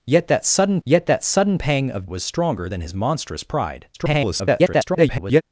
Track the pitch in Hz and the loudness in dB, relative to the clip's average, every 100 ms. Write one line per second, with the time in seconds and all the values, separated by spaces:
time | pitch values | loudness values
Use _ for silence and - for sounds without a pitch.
0 | - 160 165 139 - - 196 190 - 165 | 2 0 2 0 2 0 2 0 2 2
1 | - 131 - - 202 185 143 139 135 101 | 2 0 2 0 2 0 0 -2 -2 -6
2 | 92 90 - - 170 101 90 92 80 95 | -8 -8 -6 -4 -2 -2 -6 -6 -8 -4
3 | 117 160 - 78 - 151 87 65 - - | -4 -4 -6 -12 -6 -4 -4 -8 -18 -6
4 | 170 151 113 - 98 120 175 151 - 139 | -2 0 0 -2 0 2 4 2 0 2
5 | 156 - 98 143 - | 2 2 2 2 2